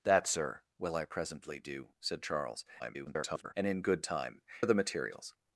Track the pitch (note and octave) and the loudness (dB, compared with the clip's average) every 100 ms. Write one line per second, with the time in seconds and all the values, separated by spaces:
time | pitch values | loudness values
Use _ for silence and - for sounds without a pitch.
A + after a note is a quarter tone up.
0 | G#2 F#2+ - E2 D2 - _ _ F2 E2 | 8 6 6 0 0 -4 _ _ -2 -2
1 | D#2 - D#2+ D2+ D2 C#2+ C#2+ C#2 C2 _ | -2 -4 -4 -6 -10 -10 -8 -8 -10 _
2 | - E2 - D#2 B1+ A1 - - A#1+ - | -4 -4 -2 -2 -2 -6 -12 -10 -8 -8
3 | C#2 - C#2+ - - - G2 F#2+ F#2 F2+ | -4 -2 -2 -4 -4 0 0 2 2 2
4 | - D#2+ B1 - - - A2 G2+ F#2+ E2+ | 2 -2 -4 -8 -18 -2 4 4 4 0
5 | A1+ G1+ - _ _ | -4 -6 -16 _ _